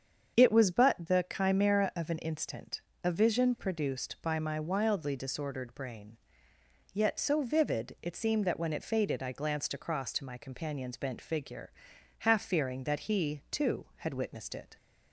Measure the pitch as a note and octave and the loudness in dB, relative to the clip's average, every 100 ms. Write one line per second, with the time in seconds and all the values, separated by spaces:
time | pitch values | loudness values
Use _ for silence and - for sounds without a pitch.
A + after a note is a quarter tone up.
0 | _ _ _ - B3 A3+ G3 F3 B3+ - | _ _ _ 6 8 8 6 6 4 2
1 | E3 F#3 F3+ - F#3+ F#3+ G3+ G3+ G3+ - | 0 0 0 0 2 4 4 4 2 -2
2 | D#3+ E3 E3 D#3 - C3 - - _ _ | -4 -2 -2 -4 -6 -8 -10 -12 _ _
3 | F3+ E3+ A3 G#3+ B3+ A#3+ G3 D#3+ C#3+ C3 | -2 4 4 4 2 2 -2 0 -2 -2
4 | - - E3 D#3+ D#3 D#3 D#3 G3 A3 G3 | -8 -6 -4 -2 -2 -2 -2 0 2 0
5 | D3 C#3 C3 - C#3+ C3 A#2+ - C3 A2+ | -2 -4 -4 -4 -4 -4 -8 -8 -10 -10
6 | G#2 A2+ _ _ _ _ _ _ _ G3 | -14 -18 _ _ _ _ _ _ _ 0
7 | G#3+ - - D4+ B3 D#4 B3+ A2+ - - | 0 0 0 0 2 2 2 0 -2 -8
8 | F3 - A3 A3 F#3 - D#3+ D#3 - A3+ | -8 -2 0 2 0 0 -2 -4 0 0
9 | G3 C3 C3 C3 D3+ D3 - C#3 - D3+ | 2 0 -4 -4 -2 -2 -4 -6 -4 -4
10 | C3 - C3+ B2 - B2+ D#3+ D3 B2+ A#2+ | -4 -6 -6 -10 -10 -6 -4 -4 -6 -4
11 | C3+ A#2 - D#3+ C#3+ A#2+ - - - - | -4 -4 -4 -4 -4 -12 -14 -20 -20 -20
12 | - _ A3+ A3 - E3+ C3 B2+ C3 D3 | -20 _ 2 2 2 0 2 -2 -2 -2
13 | - G#3 D3 D3 _ - C#4+ A2+ - - | 0 0 0 -2 _ 0 0 0 -6 -8
14 | E3 C3 B2+ A#2 - - - - _ _ | -6 -4 -4 -6 -8 -10 -10 -20 _ _
15 | _ | _